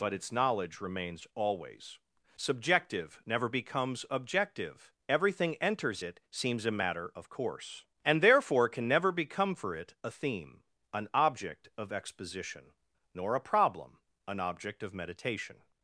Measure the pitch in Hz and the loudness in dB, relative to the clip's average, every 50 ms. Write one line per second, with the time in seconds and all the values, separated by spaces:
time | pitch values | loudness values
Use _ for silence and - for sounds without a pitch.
0 | 104 104 98 92 - - 117 120 131 131 120 101 90 85 - - 101 92 92 95 | 0 -2 -2 -4 -6 -4 0 2 2 2 2 0 -2 -6 -8 -8 -8 -6 -4 -4
1 | 90 87 85 80 - - _ 117 107 104 101 87 76 62 52 52 - - - - | -6 -6 -8 -10 -16 -14 _ -2 0 0 0 -2 -6 -14 -14 -16 -16 -18 -18 -20
2 | _ _ _ _ _ _ _ - - - 135 123 113 151 180 170 - _ - 92 | _ _ _ _ _ _ _ -6 -2 -2 -2 -2 2 2 2 2 2 _ -4 -4
3 | 80 78 - - _ 110 113 120 120 113 120 - - - - 139 127 131 127 - | -4 -6 -14 -18 _ -2 0 0 0 0 0 -2 -4 -2 -2 -2 0 0 -2 -6
4 | - - 135 131 131 120 - 185 202 - _ - 92 76 65 - - - _ _ | -4 -4 -4 -4 -4 -2 0 0 0 0 _ -8 -8 -8 -8 -14 -20 -20 _ _
5 | _ - 135 156 185 202 180 - 175 170 151 - - 196 220 - - 123 101 - | _ 2 2 4 4 2 2 2 0 0 0 0 0 0 0 0 -2 -2 -2 -2
6 | 90 87 - - _ _ - - - 127 120 113 104 117 110 101 95 90 82 85 | -6 -8 -8 -12 _ _ -8 -4 0 0 0 0 0 0 0 0 0 -2 -2 -4
7 | 85 90 _ - - - - - 127 107 73 - - - - - - _ _ _ | -8 -8 _ -14 -16 -12 -6 -4 -4 -4 -4 -6 -12 -14 -16 -16 -18 _ _ _
8 | _ 147 156 160 160 220 262 285 269 - 151 123 120 117 - 131 117 117 135 165 | _ 2 4 8 8 8 8 8 6 4 6 6 6 6 2 -2 2 4 4 6
9 | 175 190 180 175 156 - - - 196 196 180 - - 98 85 80 87 - _ _ | 4 4 2 0 -4 -4 0 0 0 0 0 -4 -4 -6 -6 -6 -8 -12 _ _
10 | - 113 - - - 143 120 90 76 67 62 - _ _ _ _ _ _ - 107 | -10 -10 -8 -4 -4 -2 -2 -4 -8 -12 -18 -20 _ _ _ _ _ _ -6 -6
11 | 107 - - 135 151 156 135 113 104 85 78 _ _ - _ - 107 98 104 98 | -6 0 2 4 4 4 2 0 -8 -8 -8 _ _ -16 _ -10 -8 -6 -6 -6
12 | - - - - 98 87 87 92 85 - - 78 65 73 _ _ _ _ _ _ | -6 -8 -12 -10 -12 -8 -8 -8 -8 -8 -10 -14 -16 -20 _ _ _ _ _ _
13 | _ _ _ 87 90 104 120 135 - - - 214 196 151 90 85 67 64 64 _ | _ _ _ -6 -2 -2 -2 -2 -2 2 4 4 4 4 2 -4 -16 -16 -20 _
14 | _ _ _ _ _ - 98 98 92 90 90 - - 104 104 _ 110 98 104 95 | _ _ _ _ _ -6 -4 -2 -2 -2 -4 -4 -8 -10 -8 _ -10 -8 -8 -8
15 | 85 82 85 - - 131 113 101 - - - - _ _ _ _ | -8 -8 -10 -6 -6 -6 -4 -4 -8 -10 -14 -20 _ _ _ _